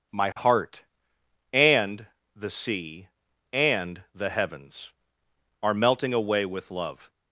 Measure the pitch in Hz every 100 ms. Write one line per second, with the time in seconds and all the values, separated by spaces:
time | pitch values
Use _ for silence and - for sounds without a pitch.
0 | _ 101 98 - 123 117 80 - _ _
1 | _ _ _ _ _ 131 151 135 101 104
2 | 113 _ _ 104 104 - - 98 82 80
3 | 92 _ _ _ _ 131 151 107 87 87
4 | - 95 98 110 92 73 71 - - _
5 | _ _ _ _ _ _ 107 104 117 127
6 | 131 120 104 104 98 95 - 90 82 65
7 | - _ _